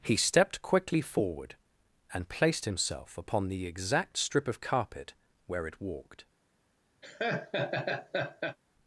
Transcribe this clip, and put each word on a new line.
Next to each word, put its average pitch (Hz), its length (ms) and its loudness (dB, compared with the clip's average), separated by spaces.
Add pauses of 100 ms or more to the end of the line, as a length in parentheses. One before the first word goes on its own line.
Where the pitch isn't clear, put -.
He 113 140 4
stepped - 460 4
quickly 185 380 2
forward 85 540 -2 (580)
and 95 160 -4
placed - 360 2
himself - 520 -4
upon 95 320 0
the 92 180 -4
exact 95 500 0
strip - 300 0
of 120 120 -4
carpet - 540 -2 (320)
where 87 220 -4
it - 140 -10
walked. 87 440 -8 (2750)